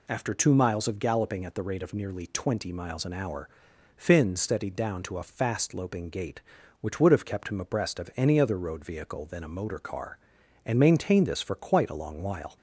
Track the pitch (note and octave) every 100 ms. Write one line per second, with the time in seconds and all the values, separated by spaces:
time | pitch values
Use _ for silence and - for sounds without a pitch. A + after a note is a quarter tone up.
0 | - A2 - G#2 D3+ C#3 B2 G#2+ A#2+ G2+
1 | A#2+ A2+ G#2+ F#2+ F#2 G#2 F#2+ F#2 F#2 G#2
2 | G2 F#2 F2 - C#3+ A2+ F2+ F2 F2 E2
3 | F2+ F2+ F#2+ D2 D2 _ _ _ _ _
4 | - E3+ G#2+ F2+ - A2+ G2+ F#2 A2 F#2
5 | F2+ F2+ E2+ - B2+ A2+ - F#2+ F#2 F2+
6 | E2+ F#2+ E2 - _ - - _ A2 -
7 | E3 D3 - - - G#2 F2+ G#2+ F#2 -
8 | E2+ - C3+ D3+ C3 F#2+ F2 D#2+ D2+ D#2+
9 | D2+ D2+ D2+ F2 D#2 F2 G#2+ D2 - C2+
10 | - - _ _ _ _ - A#2 D3+ E3
11 | - G3+ B2+ C#2+ - - - F#3 A#2+ D2+
12 | D#2 D#2 F#2+ F2+ D2+ -